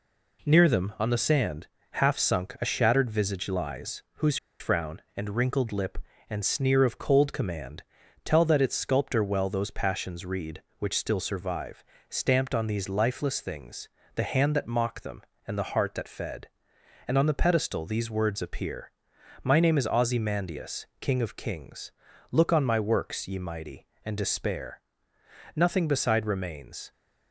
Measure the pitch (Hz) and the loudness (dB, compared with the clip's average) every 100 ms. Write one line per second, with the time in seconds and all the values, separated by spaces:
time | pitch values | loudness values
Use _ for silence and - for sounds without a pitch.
0 | _ _ _ _ - 160 175 107 95 - | _ _ _ _ 4 6 8 6 0 -2
1 | 113 120 - 151 101 76 - _ _ - | 0 0 2 2 2 -4 -12 _ _ 0
2 | 139 139 - 101 92 - - - 113 127 | 0 2 0 0 -2 -6 -6 2 4 4
3 | 127 107 98 95 - 92 76 65 - - | 2 0 -2 -2 -2 -2 -4 -8 -10 -12
4 | _ - 151 - _ _ - 90 80 82 | _ -2 0 0 _ _ -2 0 0 -10
5 | _ - 104 104 127 135 120 101 95 - | _ -6 -2 0 0 0 0 -2 -2 -2
6 | - _ _ 104 - - 135 135 127 - | -6 _ _ -4 -4 0 2 4 4 0
7 | - 139 143 - 101 82 65 76 - _ | 2 4 4 0 -4 -4 -8 -14 -18 _
8 | - _ - 165 160 147 135 - - 127 | -20 _ 2 4 6 4 4 0 0 0
9 | - 117 101 98 95 98 101 - 98 92 | 2 0 0 0 0 -2 -2 0 -2 -2
10 | 95 87 90 95 80 78 _ _ 101 - | -6 -8 -6 -4 -6 -10 _ _ -4 -4
11 | - 101 - 95 92 85 65 - _ - | -2 -2 -2 -4 -4 -4 -6 -12 _ -20
12 | _ - - 131 131 123 110 104 95 98 | _ -4 0 0 0 -2 0 -2 -2 0
13 | 117 - 143 - - 76 60 - - _ | 0 0 -4 -4 -8 -10 -12 -14 -16 _
14 | _ - - 131 143 147 117 117 117 - | _ -4 0 2 2 0 0 -2 -2 -4
15 | - 58 _ _ - 101 98 - 101 - | -10 -12 _ _ -6 -4 0 0 0 -2
16 | - - 85 60 - _ _ _ _ - | -8 -8 -8 -8 -14 _ _ _ _ -14
17 | - 135 151 143 170 170 - 85 82 110 | -2 2 2 4 4 4 0 -4 -2 -2
18 | 113 110 110 101 90 - 87 65 - _ | 0 0 0 0 -4 -2 -4 -6 -12 _
19 | _ _ - - 123 151 170 156 120 113 | _ _ -20 -8 2 4 6 4 2 2
20 | 123 120 107 104 92 71 - - - _ | 2 0 0 -2 -2 -8 -10 -12 -14 _
21 | - 127 113 - - 82 69 - - _ | -2 0 -2 -4 -6 -6 -10 -16 -16 _
22 | - - _ 135 165 160 131 113 104 107 | -20 -20 _ 2 4 4 2 0 2 0
23 | - - - 95 90 82 78 69 _ _ | 0 -10 -6 -6 -6 -8 -10 -14 _ _
24 | - 104 98 - 107 85 64 - _ _ | -6 -2 -2 -2 -2 -4 -8 -14 _ _
25 | _ _ _ - - - 175 196 160 139 | _ _ _ -20 -10 0 0 2 0 0
26 | - 110 107 98 90 76 60 - - _ | 2 2 0 -2 -4 -8 -14 -16 -16 _
27 | _ _ _ | _ _ _